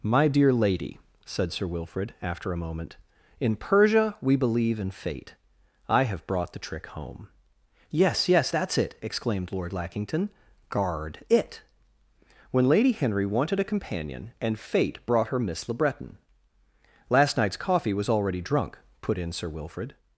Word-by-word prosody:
"My 125 +8 +5
dear 140 -1 +6
lady," 105 -7 0 0.3
said - - -2
Sir 95 - -3
Wilfrid, 85 +5 -6
after 90 +1 -4
a 85 - -4
moment, 80 -1 -7 0.4
"in 110 -2 +1
Persia 210 - +5
we 135 -6 +4
believe 115 -4 +1
in 95 -2 -3
fate; 95 +1 -9 0.5
I - - +5
have 100 - -5
brought 90 -2 -3
the - - -10
trick - - -9
home." 65 -6 -12 0.6
"Yes, - - +3
yes, - - +5
that's - - 0
it!" - - 0
exclaimed 95 -6 -3
Lord 95 -1 -5
Lackington 105 - -3 0.4
guard 80 -6 -3
it! - - +2 0.9
When 130 0 +4
Lady 235 - +6
Henry 105 - 0
wanted 135 - 0
a 195 - +3
companion 100 - -6
and 110 -2 -1
fate - - -1
brought 115 -1 +2
her 125 - -1
Miss 85 -8 -4
Le - - -2
Breton" - - -2 0.9
"Last 145 +3 +5
night's 100 -4 +1
coffee 175 - +1
was 100 +2 -2
already 100 -5 +1
drunk," - - -1 0.2
put 110 -4 -2
in 85 -1 -5
Sir 85 0 -5
Wilfrid. 80 +1 -9
105 Hz, 160 wpm, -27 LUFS, 90-130 Hz, 0.9 s, dear